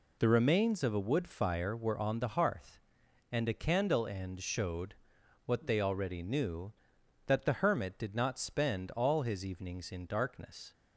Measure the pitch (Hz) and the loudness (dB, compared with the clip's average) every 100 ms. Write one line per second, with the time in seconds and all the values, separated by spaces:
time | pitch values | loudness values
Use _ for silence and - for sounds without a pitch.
0 | _ _ 113 117 123 180 226 208 123 104 | _ _ 6 6 6 4 4 2 2 0
1 | 98 160 175 - 95 85 90 117 113 110 | 2 0 0 -2 0 2 -2 -2 -2 0
2 | 107 113 117 - 151 92 - - _ _ | 0 0 -2 2 0 0 -14 -20 _ _
3 | _ _ _ 117 113 107 - 180 202 131 | _ _ _ -2 0 0 0 2 4 2
4 | 110 98 92 92 - - 92 82 92 - | 0 -4 -6 -6 -4 -2 -2 -2 -6 -10
5 | _ _ _ _ - 120 - 110 98 95 | _ _ _ _ -4 -4 0 2 2 0
6 | 95 87 87 139 107 82 98 - _ _ | -2 -4 -2 -2 -2 -4 -8 -14 _ _
7 | _ _ - 135 - 135 202 175 95 - | _ _ 0 2 2 2 2 2 -2 -4
8 | 107 107 131 127 - - 147 95 92 117 | -6 -2 -2 -2 -6 -2 0 -2 -4 0
9 | 127 160 120 98 98 92 90 90 - 92 | 0 2 0 -4 -4 -6 -8 -8 -8 -10
10 | 90 104 131 - - - - _ _ | -4 -2 -2 -4 -16 -16 -18 _ _